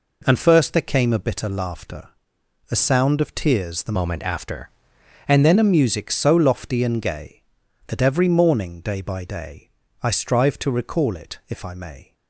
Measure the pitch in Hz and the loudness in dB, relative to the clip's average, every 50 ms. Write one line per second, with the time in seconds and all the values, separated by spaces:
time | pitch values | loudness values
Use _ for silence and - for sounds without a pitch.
0 | _ _ _ _ - - 131 - - 170 165 165 147 - - 165 - - - 135 | _ _ _ _ 0 0 0 2 4 4 4 6 4 2 -2 -4 -4 0 0 0
1 | 123 120 113 107 - 110 104 - - 101 98 98 92 90 85 - - - 85 78 | 2 2 0 0 -2 -4 -4 -4 -6 -4 -4 -4 -4 -6 -6 -10 -12 -14 -14 -14
2 | - - _ _ _ _ _ _ _ _ _ _ _ _ 120 - - - 135 127 | -16 -18 _ _ _ _ _ _ _ _ _ _ _ _ 0 0 2 2 2 2
3 | 127 139 147 143 151 - _ - - 151 131 101 90 85 82 - - - 87 92 | 2 2 2 0 -2 -4 _ -2 0 0 0 0 -2 -4 -6 -6 -4 -2 -2 -2
4 | 90 85 85 73 - 92 87 82 - - 85 64 62 _ _ _ _ _ _ _ | 0 -2 -4 -4 -4 -4 -6 -6 -6 -10 -10 -10 -12 _ _ _ _ _ _ _
5 | _ _ _ - _ - 143 143 139 156 180 214 220 208 185 156 135 113 - 107 | _ _ _ -14 _ 2 4 4 6 6 6 4 4 4 4 4 4 2 0 -4
6 | - - - - - 143 165 170 160 135 120 - - - 131 120 123 120 120 113 | -4 -2 -2 2 4 4 4 4 4 2 2 0 -4 -4 -2 0 0 0 -2 -2
7 | - 98 78 76 73 - _ _ _ _ _ _ _ _ _ _ _ - - - | -4 -4 -6 -6 -12 -16 _ _ _ _ _ _ _ _ _ _ _ -8 -2 0
8 | 123 135 131 165 185 180 170 170 175 170 151 110 95 87 87 85 - 110 101 98 | 0 2 2 2 2 2 4 4 4 4 2 0 -2 -6 -10 -10 -6 -6 -6 -6
9 | 92 - 95 92 90 - 104 87 78 76 73 - _ _ _ _ _ _ _ _ | -6 -6 -6 -6 -6 -8 -8 -8 -8 -10 -14 -18 _ _ _ _ _ _ _ _
10 | - 120 - - - - 127 120 131 147 - - - 143 123 123 120 - - 175 | -4 -2 0 -2 0 0 0 2 2 2 0 -2 -4 -2 -2 -2 -4 -4 -2 -2
11 | 151 117 95 78 - _ - - _ _ - - - 92 87 90 90 82 71 65 | -2 -2 -4 -6 -12 _ -18 -18 _ _ -12 -10 -10 -12 -12 -12 -12 -14 -14 -16
12 | 64 _ _ _ _ | -20 _ _ _ _